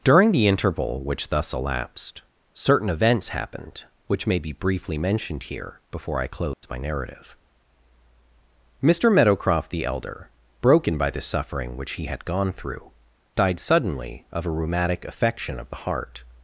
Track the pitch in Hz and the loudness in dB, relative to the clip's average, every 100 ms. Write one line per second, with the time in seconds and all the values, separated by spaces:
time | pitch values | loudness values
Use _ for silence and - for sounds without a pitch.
0 | - 151 220 170 104 98 101 82 60 65 | 6 6 6 4 4 4 0 0 -4 -4
1 | 69 71 - 76 - 65 69 64 60 - | -4 -4 -2 -2 -2 -4 -2 -4 -6 -6
2 | - - _ _ _ - - 135 101 82 | -6 -8 _ _ _ -4 2 2 2 2
3 | 110 117 - 67 55 - 71 - - _ | 2 2 0 -4 -8 -12 -14 -18 -20 _
4 | _ 101 - 90 76 71 95 92 - 76 | _ -2 0 0 -2 -4 -2 -2 -4 -2
5 | 87 107 - 73 - 67 50 - _ - | 0 -2 -2 -8 -8 -10 -12 -16 _ -10
6 | - 69 64 - 82 67 - 62 73 73 | -4 -4 -4 -4 -6 -6 -8 -8 -4 -4
7 | 62 - - - _ _ _ _ _ _ | -6 -12 -20 -20 _ _ _ _ _ _
8 | _ _ _ _ _ _ _ _ 139 170 | _ _ _ _ _ _ _ _ 2 6
9 | 233 190 110 98 - 80 - 82 62 65 | 6 6 6 4 2 0 0 -4 -4 -4
10 | - - - _ _ _ 120 160 131 76 | -8 -12 -16 _ _ _ 6 6 4 0
11 | 71 69 - - 65 73 62 62 67 - | 0 0 -2 -2 -2 -6 -6 -8 -8 -6
12 | 76 69 - 90 98 - 71 58 - _ | -6 -6 -4 -2 -2 -4 -8 -10 -14 _
13 | _ _ _ - 95 87 - 165 113 69 | _ _ _ 0 2 2 2 4 2 -4
14 | 60 57 _ 85 85 80 80 85 87 90 | -8 -12 _ -4 -2 -2 0 0 0 -2
15 | - - 117 - - 60 - - - 67 | -6 -2 -2 -2 -8 -8 -10 -8 -4 -6
16 | - - - - | -6 -16 -20 -20